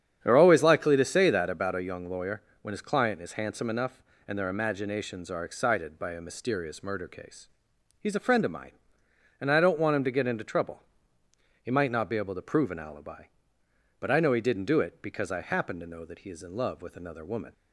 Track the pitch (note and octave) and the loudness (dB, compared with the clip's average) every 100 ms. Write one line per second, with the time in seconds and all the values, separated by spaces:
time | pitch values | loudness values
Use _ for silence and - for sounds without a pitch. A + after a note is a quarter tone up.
0 | _ _ A2 B2+ F3+ D3+ D#3 D#3 D3+ C#3 | _ _ 6 8 10 8 8 6 6 4
1 | C3 F#3 F#3 G2+ F2+ F2+ F#2 F2+ F#2 F2+ | 4 4 4 2 0 -2 -2 -2 -4 -6
2 | F2 F#2 F#2 G#2 _ _ G#2+ G2+ - C#3+ | -6 -6 -6 -6 _ _ -10 -10 -2 0
3 | A#2 E2+ F2 - G#2+ - A#2 A2+ B2+ - | 0 -2 -8 -6 -6 -4 -4 -2 -4 -8
4 | _ _ - G2+ F#2 G2 A2 G2 G#2 G#2 | _ _ -8 -4 -2 -2 -4 -4 -4 -6
5 | - F#2+ E2+ F2 E2+ - B2 G#2+ D#2 D#2 | -6 -12 -8 -8 -8 -2 0 0 -2 -8
6 | F2+ E2+ E2+ - B2 G2+ D#2+ D2+ G2 G2 | -8 -8 -12 -8 -6 -4 -6 -10 -8 -8
7 | F2 - - - - _ _ _ _ _ | -10 -14 -18 -20 -20 _ _ _ _ _
8 | G#3 G3 - A#3+ C3 D#2 C2 _ _ _ | -4 -2 2 2 2 -4 -14 _ _ _
9 | _ _ _ _ C3+ D3+ F3+ D#3 D#3 D3 | _ _ _ _ 2 4 4 4 2 4
10 | C3 B2 B2 A2+ G#2+ E3+ C#3+ - _ _ | 2 2 0 -2 -2 -2 -2 -8 _ _
11 | _ _ _ _ _ _ - C3+ C#3 A#2+ | _ _ _ _ _ _ 0 2 2 0
12 | F#2 A2 G2 F#2 - D3+ A#2 E2+ D#2 D2 | -2 -4 -4 -8 0 0 0 -4 -10 -14
13 | D#2 D2 D2+ _ _ _ _ _ _ _ | -14 -16 -20 _ _ _ _ _ _ _
14 | G2 C#3+ D#3+ A#2+ A2+ G2+ F#2+ D3+ E2+ _ | 0 2 4 2 0 -2 0 0 0 _
15 | G#2 - F#2 F2+ - F#3 F3 F2 E2+ E2 | -12 -6 -6 -6 -4 -4 -4 -8 -10 -14
16 | E2 E2+ G2 E2 F2 G2 A#2+ D#2 F2 - | -14 -14 -14 -14 -10 -6 -6 -6 -14 -12
17 | F2 D#2+ D#2+ A2+ C#2+ _ _ | -12 -12 -8 -8 -10 _ _